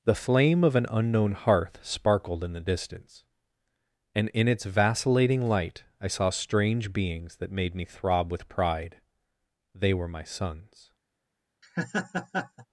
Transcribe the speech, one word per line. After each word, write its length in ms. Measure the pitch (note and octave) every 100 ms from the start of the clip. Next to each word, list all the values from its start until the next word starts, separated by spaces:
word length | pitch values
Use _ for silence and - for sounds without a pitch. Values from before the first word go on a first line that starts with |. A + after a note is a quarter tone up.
The 120 | -
flame 480 | G#2 - B2+ D3 E3+
of 120 | E3+
an 120 | B2 A#2+
unknown 440 | A2+ A#2 A2+ G#2+
hearth 440 | G2 - G2 F#2 -
sparkled 580 | - - G#2+ G2+ - F2
in 100 | F2
the 140 | E2+ F2
distance, 560 | F2+ - F2+ - - _ _ _ _ _ _ _ _ _
and 140 | G#2+ A2
in 180 | A2 A2+
its 180 | A#2
vacillating 760 | G2+ F#2+ G#2 A#2 C3 B2+ B2+ C3
light 400 | A#2+ G#2 E2+ - - _
I 80 | G2
saw 240 | - F#2
strange 600 | - - G#2+ G#2 A#2 G#2
beings 440 | G2 F#2 E2 E2+
that 160 | - F2+
made 240 | F#2+ F2+
me 100 | F2+
throb 460 | E2+ - F#2+ F2+ E2+
with 180 | F2 -
pride; 500 | - F2 D#2+ E2+ - _ _ _ _ _ _ _
they 180 | F#2+ G2
were 140 | F#2 E2+
my 160 | D#2+
sons. 680 | D#2 - F#2 D#2+ G#2 _ _ _ _ _ _ _ _ _ _ - D#3+ G3 F3+ F3+ - F#3 - - -